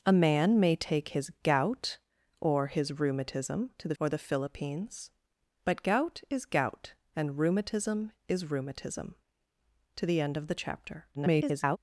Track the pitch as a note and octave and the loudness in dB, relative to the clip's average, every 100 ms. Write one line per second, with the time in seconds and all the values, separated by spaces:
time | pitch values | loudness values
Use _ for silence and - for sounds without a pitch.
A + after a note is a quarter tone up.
0 | - F#3+ D#3+ D3 F3 A3+ F3+ E3 - D3+ | 6 6 6 6 4 6 4 2 0 -2
1 | - C#3+ C#3 - - C#3 D#3+ B3+ - - | 0 -6 -6 -4 2 2 2 -2 -8 -10
2 | _ _ _ _ E3 C#3+ C#3 E3 C#3+ C#3+ | _ _ _ _ 0 0 0 -2 -4 0
3 | D3 C3+ C3 C3+ C3+ D#3 B3+ - D#3 D3 | 0 0 -4 -6 -4 -4 -6 -8 -6 -2
4 | D3+ D3+ - C#3 C#3 - C#3+ D3 G#3+ - | -2 -2 -2 -2 -2 -6 -6 -6 -8 -12
5 | - _ _ _ _ _ - F3+ F#3 A3+ | -18 _ _ _ _ _ -4 -2 2 2
6 | E4+ - - C4+ - D3+ B2+ - - - | 0 -6 -6 -6 0 0 0 -4 -20 -20
7 | _ - D3+ C#3+ D#3+ G3 G#3 G#3+ G#3+ G#3+ | _ -4 -4 2 2 2 -2 -4 -2 -4
8 | A3 _ - F#3 D#3+ C#3 C3+ - - - | -6 _ -4 -4 -2 -4 -4 -8 -10 -8
9 | - F3 _ _ _ _ _ _ _ - | -12 -14 _ _ _ _ _ _ _ -6
10 | E3+ E3+ C#3+ D3 D3+ F3 - - - D#3 | 0 2 0 -4 -4 -6 -4 -8 -10 -18
11 | - C#3 C#3+ D#3 C#4+ C#3+ C#3 D3+ | -12 -2 4 4 2 0 0 0